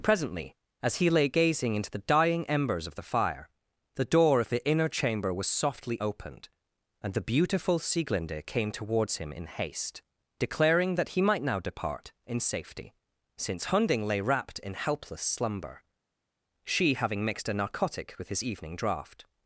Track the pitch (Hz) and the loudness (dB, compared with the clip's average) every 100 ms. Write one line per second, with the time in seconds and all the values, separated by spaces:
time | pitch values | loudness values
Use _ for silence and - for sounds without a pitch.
0 | - 208 131 85 - _ _ _ 127 - | 4 2 2 -4 -8 _ _ _ -2 4
1 | 175 165 143 160 165 151 120 107 101 - | 4 6 4 4 2 2 0 0 -2 -6
2 | - 151 165 170 - 147 139 90 80 - | 2 4 4 2 0 0 2 0 -4 -10
3 | - 120 95 69 - _ _ _ _ - | -2 2 2 -2 -14 _ _ _ _ -4
4 | 127 165 160 131 113 123 143 156 160 - | 4 6 6 6 4 0 2 2 0 0
5 | 131 110 95 90 - - 143 - - 117 | 0 0 0 0 0 0 -2 -2 -6 -2
6 | 107 - 76 65 - _ _ _ _ _ | -2 -4 -12 -14 -20 _ _ _ _ _
7 | 104 92 90 123 180 190 - 170 - 170 | -4 -2 0 2 2 0 0 0 0 -2
8 | 156 101 82 76 - 123 107 - 107 113 | 0 -2 0 -6 -4 -2 -2 -4 0 0
9 | 107 - 78 76 82 - 85 - - - | 2 -2 -6 -8 -10 -6 -6 -4 -8 -10
10 | _ _ _ _ - - 156 170 185 175 | _ _ _ _ -4 4 4 4 2 0
11 | 156 185 196 196 135 98 87 - 78 69 | 0 2 2 2 0 -2 -4 -4 -6 -6
12 | - _ - 120 - 95 - - - _ | -12 _ -6 -2 -2 -2 -8 -14 -14 _
13 | _ _ _ - - 90 - 190 226 120 | _ _ _ -8 -4 -4 0 0 2 0
14 | 104 101 101 135 - - 98 95 - 147 | 0 0 2 0 -2 -10 -10 -4 -2 -4
15 | - 80 - - 113 101 71 65 _ _ | -6 -6 -4 -2 -2 -2 -8 -14 _ _
16 | _ _ _ _ _ _ - - 175 127 | _ _ _ _ _ _ -4 2 2 2
17 | 117 101 110 101 - 101 101 - 180 - | 0 0 -2 -2 -4 -2 -2 -2 -2 -4
18 | - - 92 98 123 98 78 87 110 82 | -10 -12 -6 -4 -4 -6 -8 -4 -2 -2
19 | - - - _ | -6 -18 -20 _